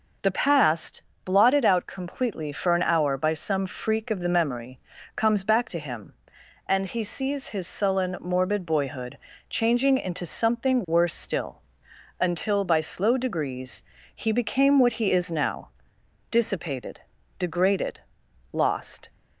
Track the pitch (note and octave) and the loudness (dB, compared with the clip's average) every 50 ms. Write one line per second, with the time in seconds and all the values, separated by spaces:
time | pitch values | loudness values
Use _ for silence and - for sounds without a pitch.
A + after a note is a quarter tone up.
0 | _ _ _ _ - G3 F#3+ - - C#4 D4 C#4 G#3 D#3 E3 F3 - - - - | _ _ _ _ -4 -2 -2 0 2 2 4 6 6 4 4 2 -2 -4 -6 -10
1 | _ _ _ _ _ F#3+ F#3 G3 G#3+ B3 C#4 C#4+ A#3+ G#3 F#3+ - - - - F#3 | _ _ _ _ _ 2 4 6 6 6 4 4 4 4 2 2 0 -4 -10 -8
2 | F3+ F3 - - C4 A#3+ - - D#3 D3 C#3+ - - F3+ F3 F3 - - E3+ D#3+ | -8 -8 -4 -4 -4 -4 -2 -4 -6 -6 -6 -2 0 0 2 2 2 2 2 2
3 | D3+ C#3+ C3+ C3+ - D#3 D#3+ - - - G3 F#3+ F#3+ F#3 - - - A3 G#3+ A3 | 2 0 0 0 0 -2 0 0 -2 -2 -2 -2 -2 -4 -6 -6 -2 -2 -2 -2
4 | A3 - G#3+ F#3 F3 F3 F3 F3 E3 C#3+ B2 A#2+ A#2 B2+ B2+ - _ _ - - | -2 -4 -4 -2 -2 0 2 2 0 0 -4 -6 -8 -12 -14 -18 _ _ -20 -20
5 | - - _ - - A3 G#3+ G3+ F#3 - G#3+ A#3 A#3+ - - D#3+ C#3+ C#3+ B2 A2 | -20 -14 _ 0 0 2 2 2 2 2 2 0 0 -2 -6 -6 -6 -6 -8 -8
6 | G2+ G#2 - _ _ _ _ - - - - _ _ - G3 F#3+ G3 F#3+ - A#3 | -8 -14 -20 _ _ _ _ -20 -20 -20 -20 _ _ -2 -2 0 0 -2 -4 -4
7 | G#3+ - - - C4 C4+ C#4+ C#4 - - - G3+ F3+ - - - G#3 G3 F#3+ F#3+ | -4 -4 -4 -4 -2 -2 -4 -4 -6 -6 -4 -4 -2 -2 0 0 0 0 2 0
8 | F#3 F3+ F#3 - - F3+ F3+ F3+ F#3 F#3 G#3 G3+ F3 E3 D#3+ D3+ C#3 C3+ C#3+ C3 | -2 -2 -4 -6 -4 -2 0 0 2 0 0 -4 -2 0 0 0 0 -2 -6 -8
9 | B2 B2 - - - - - - _ _ - - A3+ A3+ A#3+ A#3+ B3 C#4 C4+ C4 | -8 -10 -10 -14 -20 -20 -20 -20 _ _ -4 0 2 2 2 2 2 2 2 2
10 | - F#3 F3 - F3+ D#3 - - - A3+ A#3+ - - C4 C4 B3+ G3 - E3 E3+ | 0 -4 -4 -4 -2 -2 0 0 2 0 0 0 0 0 0 0 0 2 2 2
11 | E3+ E3+ - - - - D#3 C#3 A2 C#2 - - _ _ _ _ _ _ - - | 2 2 2 -2 0 0 -2 -4 -4 -6 -12 -16 _ _ _ _ _ _ -20 -20
12 | - - _ _ F#3 F3+ F3 - - G#3+ G#3 G3+ G3 F3 E3+ D#3+ D#3 - - - | -20 -20 _ _ 0 0 0 0 0 0 0 0 2 2 2 2 2 0 -2 0
13 | F#3 A3 B3+ B3+ B3 B3 F#3 E3 D3 C3+ B2+ B2+ C3 B2 - - - _ _ - | 2 2 2 2 -2 -2 -2 -2 -4 -2 -4 -6 -4 -2 -2 -4 -4 _ _ -20
14 | - - _ - - A3 G#3+ A#3+ A3 - - C4 C#4 C#4 C#4+ C#4 B3+ A#3+ - - | -20 -20 _ -4 -2 0 0 0 -2 0 0 2 4 6 6 6 4 4 2 0
15 | A3 - - F3+ F3 - E3 D#3 C3+ A2 E2+ C2+ - - _ _ - _ _ _ | 0 0 2 2 2 0 0 0 -2 -2 -4 -6 -12 -18 _ _ -20 _ _ _
16 | _ _ _ _ _ _ - A#3 A3+ - G3 E3 - E3 C#3 B2+ - G2 - - | _ _ _ _ _ _ 2 2 2 2 0 -2 -4 -6 -8 -6 -8 -10 -12 -12
17 | - _ _ _ _ _ _ - F3+ E3+ - F3 F3+ G3 G3+ E3 B2+ E2+ - - | -20 _ _ _ _ _ _ -4 -4 -4 0 2 2 2 2 0 -2 -4 -6 -10
18 | _ _ _ _ _ _ _ - - _ - D#3+ D3+ B2 E2 - - - - - | _ _ _ _ _ _ _ -20 -20 _ -2 0 2 2 0 -2 -6 -10 -10 -12
19 | - - _ _ _ _ _ _ | -14 -18 _ _ _ _ _ _